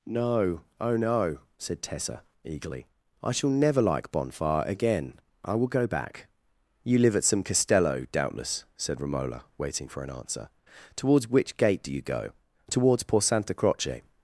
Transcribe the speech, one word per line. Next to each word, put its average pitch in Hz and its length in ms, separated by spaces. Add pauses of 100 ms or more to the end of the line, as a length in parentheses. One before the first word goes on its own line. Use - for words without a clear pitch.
"No, 113 560 (180)
oh 117 180
no!" 113 420 (180)
said - 240
Tessa, - 420 (200)
eagerly; 69 440 (360)
"I 120 80
shall 139 180
never 139 320
like 82 300
bonfire 76 560
again. 98 520 (260)
I 98 100
will 120 120
go 127 200
back." - 400 (560)
"You 123 140
live 120 180
at 98 80
some 101 200
castello, 82 680
doubtless," 65 540 (100)
said - 260
Romola, 67 440 (140)
waiting 71 300
for 69 140
an 67 80
answer. 64 400 (460)
"Towards 135 320
which - 300
gate 104 240
do 69 100
you 67 100
go?" 58 300 (380)
"Towards 127 340
Por' 107 180
Santa 104 320
Croce." - 480 (220)